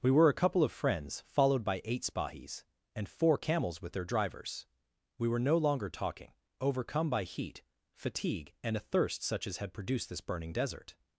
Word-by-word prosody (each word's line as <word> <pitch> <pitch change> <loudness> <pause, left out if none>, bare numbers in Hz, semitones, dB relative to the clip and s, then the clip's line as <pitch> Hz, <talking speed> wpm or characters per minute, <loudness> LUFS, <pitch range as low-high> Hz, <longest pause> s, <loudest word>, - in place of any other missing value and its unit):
"We 130 - +6
were 155 +4 +9
a 145 - -1
couple 185 -2 +6
of - - +3
friends 75 -6 -1
followed 135 -3 +4
by 95 -2 0
eight 120 +3 -1
spahis - - -4 0.3
and 105 -2 -4
four 160 - +4
camels 155 - -1
with 85 - -8
their 90 -2 -3
drivers. - - -2 0.5
We 115 - +2
were 120 +1 +2
no 140 +7 +5
longer 145 -3 +1
talking, - - -6 0.3
overcome 140 +4 0
by 125 - +2
heat, 90 - -7 0.3
fatigue, 75 - -4
and 115 -2 0
a 110 - -2
thirst - - +1
such - - -1
as - - -4
had 100 -3 -7
produced 115 +4 -2
this 90 -1 -5
burning 85 -2 -5
desert. - - -3
120 Hz, 190 wpm, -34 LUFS, 95-145 Hz, 0.5 s, were